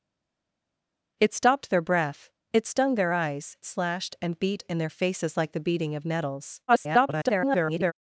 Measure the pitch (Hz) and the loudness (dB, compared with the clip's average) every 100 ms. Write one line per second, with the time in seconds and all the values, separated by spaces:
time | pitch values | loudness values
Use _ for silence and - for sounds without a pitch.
0 | _ _ _ _ _ _ _ _ _ _ | _ _ _ _ _ _ _ _ _ _
1 | _ _ 214 - 247 277 - 180 165 175 | _ _ 0 4 2 2 0 0 2 0
2 | 147 143 - _ _ 226 - - 269 233 | 0 -6 -20 _ _ 0 0 0 2 2
3 | 175 175 156 143 - - - - 175 175 | 2 0 0 -4 -10 -16 -10 -4 -4 -4
4 | - - 170 170 190 196 - 165 160 - | -8 -6 -6 -2 -2 -2 -4 -4 -4 -2
5 | 185 185 160 - 160 165 156 170 156 151 | -2 0 -4 -2 -2 -2 -2 -2 -2 -4
6 | 156 165 147 139 - - - 233 147 226 | -4 -2 -4 -6 -12 -14 2 2 4 2
7 | 262 156 247 196 180 185 160 160 175 - | 2 0 0 2 2 2 0 0 -2 -2